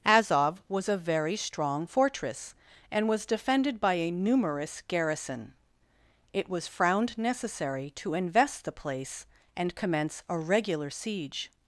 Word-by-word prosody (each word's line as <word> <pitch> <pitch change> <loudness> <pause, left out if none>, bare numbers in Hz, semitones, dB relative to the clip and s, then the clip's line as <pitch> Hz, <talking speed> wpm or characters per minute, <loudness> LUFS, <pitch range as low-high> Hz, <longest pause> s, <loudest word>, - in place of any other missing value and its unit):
Azov 195 -6 +6
was 195 0 -2
a 205 - +3
very 165 0 0
strong 150 -6 -2
fortress 265 +9 0 0.4
and 215 +1 +2
was 215 -1 +1
defended 260 +2 +1
by 195 -3 +4
a 170 -1 0
numerous 175 - +1
garrison. 155 - -2 0.8
It 195 -1 -2
was 175 -3 -3
frowned 205 +6 +2
necessary 225 - -3
to - - -4
invest 180 - +3
the - - -4
place 135 -3 -7 0.3
and 175 0 -2
commence 155 -6 -1
a 175 -1 -1
regular 170 -4 +1
siege. 180 -2 -5
180 Hz, 135 wpm, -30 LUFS, 155-215 Hz, 0.8 s, Azov